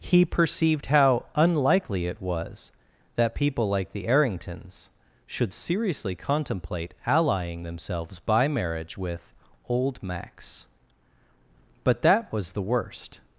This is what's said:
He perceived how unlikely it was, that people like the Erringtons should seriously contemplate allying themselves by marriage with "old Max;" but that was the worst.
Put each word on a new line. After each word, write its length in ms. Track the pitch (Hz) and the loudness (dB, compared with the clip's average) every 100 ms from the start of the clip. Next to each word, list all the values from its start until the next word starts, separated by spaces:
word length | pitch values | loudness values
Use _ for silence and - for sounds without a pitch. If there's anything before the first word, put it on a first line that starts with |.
He 240 | - 180 | 4 4
perceived 600 | 180 - 165 - 160 151 - | 4 2 0 2 2 0 2
how 400 | 151 139 123 - | 4 6 4 0
unlikely 720 | - 170 165 131 185 - 95 87 | 2 4 4 4 2 2 -2 -2
it 140 | - | -4
was, 520 | 92 85 82 101 - _ _ _ _ | -2 -2 -4 -10 -16 _ _ _ _
that 200 | - 117 | 0 0
people 340 | - 143 131 104 | 2 -2 0 0
like 220 | 98 92 | 0 -2
the 160 | 101 92 | -6 0
Erringtons 800 | 135 135 92 - 87 87 - - _ _ _ | 2 2 -2 -8 -10 -12 -14 -16 _ _ _
should 280 | _ - 113 | _ -4 -2
seriously 640 | - - 185 226 156 101 92 | -2 -2 0 0 -2 -4 -4
contemplate 800 | - 147 151 101 - 87 85 - - | -2 -2 -2 -6 -4 -6 -6 -6 0
allying 600 | 143 160 95 87 85 | 2 2 0 -2 -6
themselves 560 | 82 85 - 87 82 95 | -6 -8 -4 -4 -4 -8
by 280 | - 110 143 | 0 2 2
marriage 520 | 135 87 82 82 - | 0 -2 -4 -6 -6
with 340 | 90 85 - _ _ _ - | -6 -6 -10 _ _ _ -4
"old 340 | 123 131 127 | 0 0 -4
Max;" 640 | 92 87 80 - - - - _ _ _ _ _ _ _ _ _ _ _ | -6 -6 -8 -12 -10 -10 -14 _ _ _ _ _ _ _ _ _ _ _
but 180 | - 120 | 0 2
that 280 | 156 214 208 | 4 2 0
was 200 | 107 92 | -4 -4
the 80 | - | -4
worst. 600 | 95 120 92 - - - _ | 0 -2 -2 -12 -16 -18 _